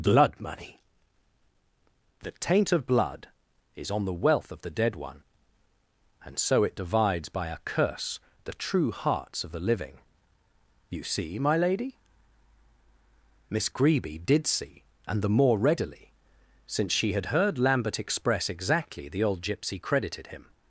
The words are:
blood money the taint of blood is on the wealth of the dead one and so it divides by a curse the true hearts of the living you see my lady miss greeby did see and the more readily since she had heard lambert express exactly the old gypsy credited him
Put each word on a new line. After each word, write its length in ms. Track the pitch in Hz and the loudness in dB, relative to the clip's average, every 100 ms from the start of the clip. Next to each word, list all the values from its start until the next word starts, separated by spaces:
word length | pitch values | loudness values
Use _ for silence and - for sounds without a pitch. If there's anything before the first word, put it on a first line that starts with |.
blood 380 | 95 120 147 - | 6 6 6 2
money 420 | 80 - - - _ _ _ _ _ _ _ _ _ _ _ _ _ _ | -10 -10 -14 -20 _ _ _ _ _ _ _ _ _ _ _ _ _ _
the 80 | 90 - | -14 -8
taint 320 | - 190 202 | 2 2 4
of 160 | 170 123 | 2 4
blood 400 | 123 78 71 - _ _ _ _ | 2 2 -4 -18 _ _ _ _
is 160 | - 73 | -12 -4
on 140 | 104 | -2
the 140 | 95 87 | -2 0
wealth 320 | 131 147 - | 2 2 -2
of 100 | 87 | -12
the 100 | - | -8
dead 240 | 82 113 | 0 0
one 260 | 85 69 71 _ _ _ _ _ _ _ _ _ _ | 0 -10 -10 _ _ _ _ _ _ _ _ _ _
and 140 | - 67 | -10 -6
so 240 | - 127 | 2 4
it 120 | 104 | 4
divides 540 | - 87 110 107 87 76 | 0 0 2 2 0 -4
by 200 | 95 85 | -6 -6
a 100 | 80 | -8
curse 540 | - - 110 - - - _ _ | -6 0 0 -2 -10 -10 _ _
the 80 | - | -14
true 360 | - - 190 135 | -10 -2 0 0
hearts 540 | - 156 92 - - | -2 -2 -2 -4 -10
of 80 | 80 | -10
the 80 | 82 | -4
living 400 | 95 110 69 69 _ _ _ _ _ _ _ _ _ | 0 0 -2 -12 _ _ _ _ _ _ _ _ _
you 140 | 80 | -10
see 340 | - - 80 101 | -6 -6 -6 -2
my 180 | 143 | 0
lady 420 | 160 175 190 262 _ _ _ _ _ _ _ _ _ _ _ _ _ _ _ _ | 2 2 0 -6 _ _ _ _ _ _ _ _ _ _ _ _ _ _ _ _
miss 180 | 107 - | -2 -2
greeby 480 | - 143 147 80 78 | 2 4 4 -2 -8
did 300 | 87 151 - | 2 2 2
see 380 | - - - _ _ - | -4 -6 -16 _ _ -4
and 140 | 107 | 0
the 80 | 104 | 2
more 300 | 110 139 107 | 4 6 4
readily 560 | 127 165 78 - - _ _ _ _ _ | 2 2 -2 -6 -20 _ _ _ _ _
since 260 | - - 101 | -6 -2 0
she 220 | - 107 | 0 0
had 140 | 98 92 | 0 0
heard 320 | 143 202 143 | 0 0 2
lambert 400 | 127 131 110 - | 2 2 0 -6
express 500 | - - - 101 - | -6 -2 0 0 -2
exactly 580 | 87 92 165 - - 71 | -4 0 0 -2 -12 -8
the 160 | 92 | -2
old 200 | 107 90 | 0 0
gypsy 360 | 90 101 - 95 | -4 -6 -8 -10
credited 480 | - 139 95 - - | -2 0 0 -8 -14
him 240 | 71 64 _ _ | -16 -18 _ _